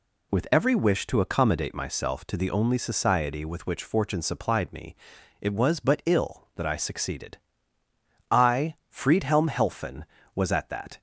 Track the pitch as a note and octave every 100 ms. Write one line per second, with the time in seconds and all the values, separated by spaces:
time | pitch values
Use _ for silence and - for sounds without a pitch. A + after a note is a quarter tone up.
0 | _ _ _ F#2+ - D3+ A#3 A#3+ A2 F#2+
1 | - A#2+ F#2 - B2 - D2+ - C2+ -
2 | C2 C3+ - F2+ F#2 G2+ A#2 B2 - -
3 | A2 F2+ D2 D2+ D#2 E2 - F2 - A2
4 | G#2+ F#2 - - - A2+ F2 - G2 -
5 | - - - _ G#2 G2+ C3 E3 - -
6 | - E3+ D2+ - _ - D#2+ D2+ - -
7 | - D#2 - - _ _ _ _ _ _
8 | _ _ _ A#2 B2 B2 D#3+ - _ -
9 | C3+ F3+ C3 D3+ D#3+ B2+ G2+ - C2 C2
10 | - _ _ - F2+ E2+ - A#1 - -